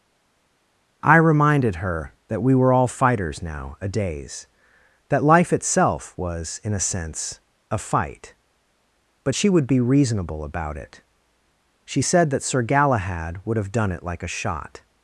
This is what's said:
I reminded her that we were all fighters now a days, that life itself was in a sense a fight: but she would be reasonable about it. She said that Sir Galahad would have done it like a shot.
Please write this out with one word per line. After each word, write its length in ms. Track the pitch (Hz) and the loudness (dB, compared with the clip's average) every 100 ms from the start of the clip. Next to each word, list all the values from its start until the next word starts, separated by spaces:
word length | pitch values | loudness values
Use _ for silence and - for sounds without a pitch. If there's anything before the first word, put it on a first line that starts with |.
| _ _ _ _ _ _ _ _ _ _ | _ _ _ _ _ _ _ _ _ _
I 140 | 131 160 | 4 6
reminded 600 | 160 151 147 147 120 85 | 6 4 4 4 2 -2
her 380 | 95 82 73 _ _ | -4 -4 -8 _ _
that 140 | 104 | -2
we 120 | 123 | 2
were 200 | 131 127 | 4 4
all 120 | 127 123 | 4 2
fighters 560 | - 127 117 82 71 | 2 0 0 -4 -6
now 360 | 85 76 67 71 | -8 -8 -12 -8
a 80 | 104 | -6
days, 600 | 107 98 73 65 - - _ _ _ _ _ _ | -4 -4 -6 -12 -16 -20 _ _ _ _ _ _
that 160 | 139 | 0
life 280 | 147 170 175 | 6 4 4
itself 600 | 151 - 185 160 80 - - | 0 0 2 2 0 -8 -8
was 420 | 90 82 80 - | -6 -6 -8 -8
in 120 | 107 | -6
a 60 | 104 | -4
sense 600 | - 95 80 80 - - _ _ _ | -4 -4 -6 -8 -10 -12 _ _ _
a 80 | 110 | -8
fight: 560 | - 139 76 - - _ _ _ _ _ _ _ _ _ | -2 -2 -2 -10 -20 _ _ _ _ _ _ _ _ _
but 140 | - | -4
she 160 | - 208 | 0 2
would 180 | 180 127 | 2 4
be 120 | 131 | 2
reasonable 600 | 120 139 131 110 82 78 | 4 4 4 0 -4 -8
about 360 | 76 87 78 73 | -6 -6 -6 -8
it. 240 | - - _ _ _ _ _ _ _ _ | -14 -20 _ _ _ _ _ _ _ _
She 160 | - 143 | -6 -4
said 300 | 127 175 165 | 2 2 2
that 140 | 135 | 0
Sir 180 | - 131 | -2 -2
Galahad 760 | 113 139 143 117 90 85 82 90 | 2 2 4 2 -2 -6 -6 -8
would 120 | 107 113 | -4 -4
have 160 | 98 | -2
done 180 | 113 104 | -2 -2
it 140 | 85 | -2
like 180 | 87 85 | -8 -8
a 60 | 90 | -8
shot. 540 | - 107 78 - - _ _ | -6 -6 -6 -10 -20 _ _